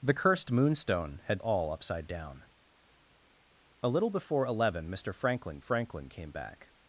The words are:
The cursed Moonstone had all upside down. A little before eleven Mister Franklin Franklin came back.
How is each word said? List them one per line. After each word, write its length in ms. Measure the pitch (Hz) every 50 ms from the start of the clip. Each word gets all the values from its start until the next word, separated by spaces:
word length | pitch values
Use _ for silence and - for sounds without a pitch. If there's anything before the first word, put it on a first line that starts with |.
| -
The 120 | 127
cursed 400 | 139 - - 190 185 180 - -
Moonstone 680 | 123 123 135 147 156 143 - - 95 87 82 73 71 82 -
had 160 | - 107
all 320 | 92 - 113 107 92 82 76
upside 380 | 78 - - - 87 82 80
down. 360 | 80 87 82 80 73 67 67 69 - _ _ _ _ _ _ _ _ _ _ _ _ _ _ _ _ _ _ _ _ _ _ _ _ _ _ -
A 60 | 123
little 200 | 123 170 220 233
before 340 | 196 185 - - 156 139 131
eleven 460 | 123 117 110 113 107 85 85 80 82
Mister 240 | 95 - - 104 92
Franklin 480 | - - 123 127 123 - 90 76 71
Franklin 500 | - - 123 117 117 - - 78 69 67
came 220 | - - 82 76
back. 380 | 71 76 62 50 - - - - _ _ _